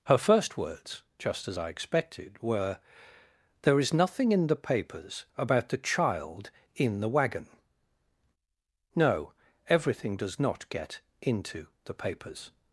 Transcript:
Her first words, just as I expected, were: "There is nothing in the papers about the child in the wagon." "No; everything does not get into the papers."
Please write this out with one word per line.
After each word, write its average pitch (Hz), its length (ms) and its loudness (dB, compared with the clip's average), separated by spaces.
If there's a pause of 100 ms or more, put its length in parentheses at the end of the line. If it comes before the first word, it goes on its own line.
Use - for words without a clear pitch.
Her 135 120 6
first 208 400 4
words, - 460 -8 (160)
just - 280 -6
as 90 120 -6
I 85 120 -4
expected, - 720 -6
were: 101 380 -2 (840)
"There 143 180 6
is 131 120 0
nothing 185 380 2
in 180 160 4
the 151 80 4
papers - 720 -4 (120)
about 127 300 2
the 131 100 -2
child 98 720 -4 (260)
in 107 240 0
the 107 80 -2
wagon." 127 400 -2 (1500)
"No; 107 380 2 (340)
everything 135 480 2
does 98 240 -6
not 131 300 -2
get - 320 -10 (200)
into 95 460 -2 (160)
the - 120 -10
papers." - 580 -10 (200)